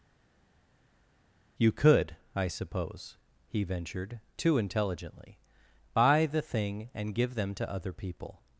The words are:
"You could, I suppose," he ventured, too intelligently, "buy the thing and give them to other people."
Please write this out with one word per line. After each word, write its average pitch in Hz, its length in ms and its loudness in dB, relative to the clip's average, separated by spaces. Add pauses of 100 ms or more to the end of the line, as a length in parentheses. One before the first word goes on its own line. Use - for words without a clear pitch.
(1600)
"You 113 120 6
could, 143 440 4 (200)
I 95 120 0
suppose," - 720 -6 (300)
he 104 160 -2
ventured, 92 560 -6 (180)
too 160 200 2
intelligently, 98 840 -4 (540)
"buy 143 320 4
the 151 160 0
thing 107 520 -2
and 107 200 -4
give 123 200 0
them 101 200 -2
to - 180 -4
other 92 220 -4
people." - 480 -10 (180)